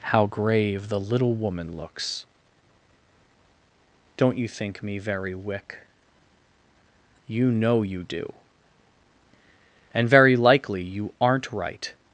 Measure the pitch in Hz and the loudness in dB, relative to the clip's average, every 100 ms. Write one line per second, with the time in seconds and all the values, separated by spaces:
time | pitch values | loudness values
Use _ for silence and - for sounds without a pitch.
0 | - 113 104 - 107 110 104 98 104 104 | 4 2 2 0 2 2 2 -2 -4 -4
1 | 98 120 123 113 107 87 82 82 78 - | -2 0 2 0 -2 -4 -8 -10 -12 -10
2 | - - - _ _ _ _ _ _ _ | -10 -10 -14 _ _ _ _ _ _ _
3 | _ _ _ _ _ _ _ _ _ _ | _ _ _ _ _ _ _ _ _ _
4 | _ - 127 110 117 - 104 98 104 101 | _ 2 2 2 -4 -4 -8 -8 -8 -6
5 | 104 98 95 92 101 98 - - - _ | -4 -4 -4 -6 -6 -8 -8 -20 -20 _
6 | _ _ _ _ _ _ _ _ _ _ | _ _ _ _ _ _ _ _ _ _
7 | _ _ - 113 127 113 113 117 101 92 | _ _ -6 0 2 4 4 2 0 -6
8 | 90 82 - - _ _ _ _ _ _ | -6 -8 -8 -12 _ _ _ _ _ _
9 | _ _ _ _ _ _ _ _ _ 113 | _ _ _ _ _ _ _ _ _ -2
10 | 117 135 131 123 120 139 - 98 90 98 | 4 6 6 6 6 4 2 -6 -6 -6
11 | 104 _ 123 131 - 104 85 85 - - | -8 _ 0 0 -2 -6 -8 -8 -16 -16
12 | _ | _